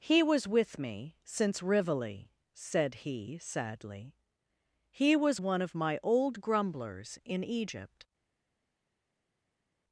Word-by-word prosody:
'He 325 +2 +7
was 300 -9 +3
with 225 -5 +2
me 130 +4 -8
since 205 -4 -1
Rivoli,' 140 - 0 0.2
said 140 - -1
he, 130 0 -7
sadly. 110 -4 -8 0.7
'He 285 +3 +5
was 295 -8 +3
one 185 -1 0
of 175 - -6
my 160 -2 -1
old 245 +2 +3
grumblers 140 - -2
in 185 0 -3
Egypt.' 220 - -6
180 Hz, 110 wpm, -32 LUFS, -, 0.7 s, He